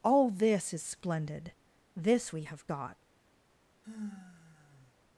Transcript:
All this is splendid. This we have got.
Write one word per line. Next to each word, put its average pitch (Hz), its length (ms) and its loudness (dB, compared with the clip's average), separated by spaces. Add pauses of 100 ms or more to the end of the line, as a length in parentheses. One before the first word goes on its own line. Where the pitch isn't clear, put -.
All 254 280 6
this 208 420 2
is 160 80 -6
splendid. 160 720 -6 (420)
This 220 380 2
we 156 120 -6
have 156 260 -14
got. 139 320 -6 (2250)